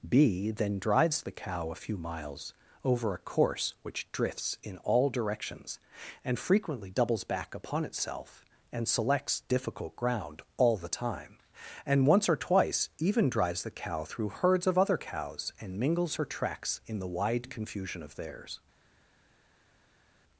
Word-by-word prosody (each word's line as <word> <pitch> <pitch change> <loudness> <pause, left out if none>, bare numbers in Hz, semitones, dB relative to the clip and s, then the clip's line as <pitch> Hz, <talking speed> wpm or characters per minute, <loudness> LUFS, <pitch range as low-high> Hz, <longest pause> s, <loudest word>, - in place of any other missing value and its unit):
B. 110 - +5
then 105 -2 -1
drives 155 - +4
the - - -7
cow 85 -3 -5
a 80 - -8
few 110 - -4
miles 80 -5 -7 0.3
over 120 -5 +2
a 90 - -8
course - - +1
which - - -6
drifts - - -1
in 95 -4 -9
all 130 +3 +3
directions, 110 -4 -4 0.5
and 125 -2 0
frequently 155 - +1
doubles 115 +2 +1
back - - -4
upon - - -3
itself; - - -5 0.3
and 115 -2 -3
selects 135 +5 +2
difficult 130 0 -3
ground 110 -11 -2 0.2
all 120 -3 +6
the 85 -4 -8
time, 120 +2 -4 0.5
and 140 -1 +5
once 200 +7 +7
or 165 - +5
twice 185 +6 +3
even 200 - +3
drives 90 -6 +1
the - - -5
cow 80 - -5
through 105 +7 -4
herds 180 - +3
of 185 -1 +3
other 190 +2 +5
cows, - - -5
and 95 +1 -7
mingles 165 +6 +1
her - - 0
tracks - - -3
in 110 -2 -5
the 95 - -5
wide 115 +8 -1
confusion 100 -7 -6
of 75 - -13
theirs. - - -9
115 Hz, 155 wpm, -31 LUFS, 95-140 Hz, 0.5 s, once